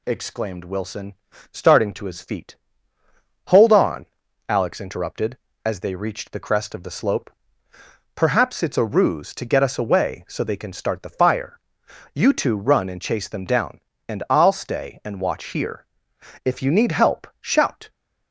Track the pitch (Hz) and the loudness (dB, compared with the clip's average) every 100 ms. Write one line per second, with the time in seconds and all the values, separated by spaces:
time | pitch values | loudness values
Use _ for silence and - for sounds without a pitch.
0 | - 117 - - 104 90 85 98 92 104 | -4 -6 -6 -6 -6 -6 -6 -6 -6 -8
1 | 98 - _ - - - 165 143 107 101 | -10 -14 _ -20 -20 2 6 6 4 -4
2 | 98 85 - 95 - - _ _ _ _ | -10 -10 -8 -8 -8 -20 _ _ _ _
3 | _ _ _ _ - 185 220 202 104 67 | _ _ _ _ 6 8 8 6 4 -2
4 | - _ _ _ - 104 90 - 95 95 | -14 _ _ _ -2 0 0 -6 -10 -6
5 | 85 - 110 123 _ _ 113 98 101 92 | -6 -4 -6 -6 _ _ -6 -4 -6 -4
6 | 107 104 - 101 - 104 - 98 92 - | -6 -8 -12 -12 0 0 0 -10 -10 -6
7 | 107 107 - _ _ _ _ - - _ | -2 -2 -4 _ _ _ _ -20 -20 _
8 | _ - 156 156 247 - 151 139 110 143 | _ 0 2 2 0 -2 -2 0 0 2
9 | 156 78 - - 123 135 135 - 117 180 | 0 -2 -10 -12 0 2 2 -2 0 2
10 | 92 67 - - 110 101 101 92 - 90 | 0 -6 -12 -6 -4 -4 -8 -6 -6 -6
11 | 85 - 175 104 - - _ _ _ - | -10 0 2 2 -6 -18 _ _ _ -20
12 | - 139 233 269 131 104 110 135 95 90 | -14 0 0 2 -2 0 2 2 2 -8
13 | - 113 - 98 92 123 82 - _ _ | -4 -6 -4 -10 -2 -2 -2 -12 _ _
14 | - 104 - 139 180 185 - 85 71 - | -10 -10 0 4 4 2 -6 -6 -6 -12
15 | 107 98 92 78 - 156 98 - _ _ | -12 -4 -4 -4 -6 -6 -6 -8 _ _
16 | _ _ - - 131 - 131 175 233 151 | _ _ -20 -6 -6 -2 0 2 2 2
17 | 233 - - _ - - 285 - - _ | 0 0 -14 _ -2 0 0 -4 -20 _
18 | _ _ _ | _ _ _